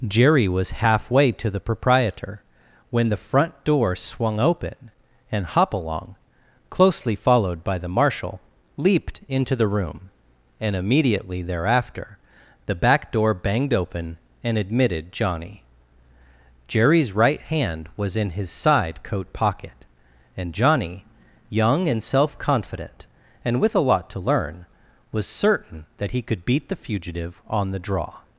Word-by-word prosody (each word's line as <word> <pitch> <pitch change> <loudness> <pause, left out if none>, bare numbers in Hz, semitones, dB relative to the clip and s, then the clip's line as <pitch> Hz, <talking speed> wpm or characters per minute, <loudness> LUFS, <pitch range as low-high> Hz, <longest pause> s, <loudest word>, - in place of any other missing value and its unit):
Jerry 120 +3 +5
was 95 +3 -3
halfway 120 +4 +4
to 110 -1 -4
the 100 - -4
proprietor 110 -1 0 0.5
when 120 -1 +1
the 105 - 0
front 140 - 0
door 130 -11 +2
swung 110 +4 -1
open 135 -3 -1 0.4
and 100 -3 -2
Hopalong, 80 0 -1 0.6
closely 180 - +3
followed 100 -8 +2
by 95 0 -2
the 90 0 -8
marshal, 90 - 0 0.4
leaped 185 -2 +1
into 135 -1 0
the 115 -3 +2
room, 95 -2 -4 0.5
and 105 -2 -2
immediately 95 - +1
thereafter 95 +8 -2 0.5
the - - -1
back - - +3
door 110 0 +2
banged 115 +8 0
open 85 -3 -5 0.3
and 115 -1 -1
admitted 100 -6 0
Johnny. 95 -2 -4 1.1
Jerry's 130 - +4
right 115 +8 +3
hand 85 - -3
was 100 -3 -3
in 105 -3 -1
his 95 +1 -4
side 80 -1 +3
coat 95 -4 -7
pocket - - -3 0.5
and 85 -3 -6
Johnny, 100 - +1 0.5
young 125 - +2
and 115 -4 -1
self 140 +5 +2
confident, 135 -7 -3 0.4
and 120 +1 0
with 220 - +1
a - - +5
lot 125 - +2
to - - -7
learn, 85 +5 -2 0.5
was 110 -2 -1
certain 80 - +1
that 100 +1 -5
he 125 0 -2
could 110 -7 -5
beat 135 +9 0
the 195 - -4
fugitive 85 -4 -7
on 100 -3 -1
the 95 - -5
draw. 95 -1 -5
110 Hz, 140 wpm, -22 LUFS, 90-125 Hz, 1.1 s, Jerry